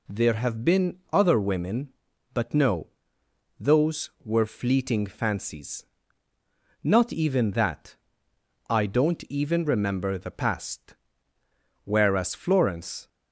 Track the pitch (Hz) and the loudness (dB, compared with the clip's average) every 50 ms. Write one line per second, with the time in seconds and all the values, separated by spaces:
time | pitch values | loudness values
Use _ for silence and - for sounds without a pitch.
0 | _ - 104 107 117 117 110 110 123 123 113 113 117 156 180 190 185 175 - _ | _ -10 -2 2 2 2 2 2 -2 -2 -4 0 0 2 2 4 2 0 -4 _
1 | _ _ - 175 202 180 147 110 98 98 95 90 87 90 101 127 143 - _ _ | _ _ 0 2 4 4 4 2 2 0 -2 -2 -2 -2 -4 -4 -6 -8 _ _
2 | _ _ _ _ _ _ _ 123 117 _ - 147 143 120 95 82 - _ _ _ | _ _ _ _ _ _ _ -4 -4 _ 0 2 2 2 2 -2 -6 _ _ _
3 | _ _ _ _ _ _ _ _ _ _ _ _ 110 131 151 156 151 156 160 - | _ _ _ _ _ _ _ _ _ _ _ _ 2 4 4 4 4 2 -2 -6
4 | - - _ _ _ 110 110 113 110 104 - - - 123 131 135 123 - 120 107 | -10 -12 _ _ _ 0 0 0 0 0 -4 -6 -2 0 0 0 0 0 -2 -2
5 | 104 101 - - 120 110 104 98 - - - 76 71 - - - - _ _ _ | -2 -4 -6 -4 -2 -2 -2 -2 -6 -10 -12 -12 -14 -14 -14 -16 -16 _ _ _
6 | _ _ _ _ _ _ _ _ _ _ _ _ _ _ _ _ - 143 190 233 | _ _ _ _ _ _ _ _ _ _ _ _ _ _ _ _ 0 2 4 4
7 | 233 240 - 160 156 151 131 127 117 104 95 113 107 92 76 - _ - - _ | 4 2 -2 -2 -2 0 2 0 0 0 2 0 0 0 -2 -8 _ -20 -20 _
8 | _ _ _ _ _ _ _ _ _ _ _ _ _ - 113 110 104 101 101 123 | _ _ _ _ _ _ _ _ _ _ _ _ _ -2 0 0 0 0 0 0
9 | 135 165 175 - - - 143 143 143 143 165 170 165 151 131 107 101 98 98 95 | 0 0 -2 -4 -8 -8 -4 -4 -2 -2 -2 -2 0 0 0 0 0 -2 -2 -4
10 | 92 98 98 95 - 90 _ - 131 117 90 - - - - - _ - - _ | -4 -4 -4 -4 -8 -12 _ -4 -4 -4 -4 -4 -8 -14 -14 -14 _ -20 -20 _
11 | _ _ _ _ _ _ _ _ _ _ _ _ _ _ _ _ _ 101 104 107 | _ _ _ _ _ _ _ _ _ _ _ _ _ _ _ _ _ -2 2 2
12 | 104 101 98 95 90 - - - - 175 190 190 151 101 87 85 85 - - - | 4 4 2 0 -2 -4 -8 -8 -2 0 2 2 2 0 -2 -6 -10 -12 -14 -16
13 | - _ _ _ _ _ | -18 _ _ _ _ _